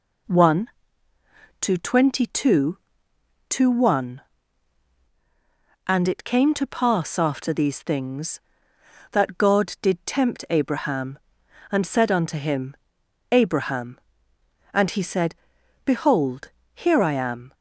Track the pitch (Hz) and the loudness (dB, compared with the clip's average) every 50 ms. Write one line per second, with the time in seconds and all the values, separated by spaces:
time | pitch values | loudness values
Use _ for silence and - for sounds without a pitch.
0 | _ _ _ _ _ - 180 175 175 165 151 175 226 - _ _ _ _ _ _ | _ _ _ _ _ 0 4 6 6 6 6 2 -2 -4 _ _ _ _ _ _
1 | _ _ _ _ _ _ _ - - _ _ _ - - 185 175 - - - 254 | _ _ _ _ _ _ _ -20 -20 _ _ _ -2 -2 -2 -2 -2 0 2 4
2 | 262 269 - - 247 - - - - 277 196 147 139 151 190 _ _ _ _ _ | 4 2 2 0 -4 -4 -4 -2 2 2 2 4 2 0 -6 _ _ _ _ _
3 | _ _ _ _ _ _ _ _ _ _ - - 262 254 247 233 254 214 156 135 | _ _ _ _ _ _ _ _ _ _ -2 0 2 2 2 4 2 2 2 2
4 | 127 123 123 135 _ _ _ _ _ _ _ _ _ _ _ _ _ _ _ _ | -2 -6 -12 -14 _ _ _ _ _ _ _ _ _ _ _ _ _ _ _ _
5 | _ _ _ _ _ _ _ _ _ _ _ _ _ _ _ _ _ - 185 185 | _ _ _ _ _ _ _ _ _ _ _ _ _ _ _ _ _ -2 0 0
6 | 180 185 - - - - 247 247 269 302 294 - 285 - - - 254 240 226 180 | 0 0 -2 -4 -6 -2 0 2 2 2 2 -2 -4 -8 -4 -2 0 0 0 0
7 | 147 - - - 170 156 143 - - - 151 151 147 143 135 - - - 156 135 | -2 -4 -2 0 0 0 -2 -4 -6 -4 -2 0 0 -2 -2 -6 -6 -4 -4 -4
8 | 131 131 131 139 160 - - - _ _ _ _ _ _ _ _ _ - - - | -4 -6 -8 -8 -10 -10 -12 -16 _ _ _ _ _ _ _ _ _ -20 -20 -20
9 | - _ - 208 202 - 185 _ 220 202 202 202 208 - - _ - 196 185 - | -20 _ 0 0 0 0 0 _ 2 2 4 2 0 -2 -8 _ -2 -2 -2 0
10 | _ - - 277 262 240 - - - - 170 156 147 - 147 139 - 147 139 135 | _ -6 -2 -2 -2 -2 -2 -6 -8 -2 -2 -2 0 0 -4 -6 -4 -6 -4 -4
11 | 131 131 135 - _ _ _ _ _ _ _ - - - - 196 190 - - 233 | -6 -8 -10 -16 _ _ _ _ _ _ _ -20 -10 -4 -2 -2 -2 0 2 2
12 | 226 214 196 180 165 - - 151 135 156 143 135 131 135 139 _ _ _ _ _ | 2 4 2 0 0 -2 -4 -6 -2 -2 -2 -2 -4 -8 -12 _ _ _ _ _
13 | _ _ _ _ _ _ 240 247 233 175 165 143 - - 139 127 120 120 127 _ | _ _ _ _ _ _ 4 4 4 4 0 -2 -2 -2 -6 -6 -6 -10 -16 _
14 | _ _ _ _ _ _ _ _ _ _ _ _ _ _ - 196 196 185 - 208 | _ _ _ _ _ _ _ _ _ _ _ _ _ _ 0 0 0 0 0 -4
15 | 180 - - 190 170 165 - _ _ _ _ _ _ _ _ _ _ - 254 - | -6 -2 -2 -2 -2 -2 -4 _ _ _ _ _ _ _ _ _ _ -2 -2 2
16 | - 302 254 175 143 131 123 131 - - _ _ _ _ _ - - 349 339 269 | 2 2 4 4 2 -2 -4 -8 -16 -20 _ _ _ _ _ -2 0 2 4 4
17 | 190 156 147 135 127 123 120 120 120 131 _ _ | 2 2 0 -2 -4 -4 -6 -8 -12 -20 _ _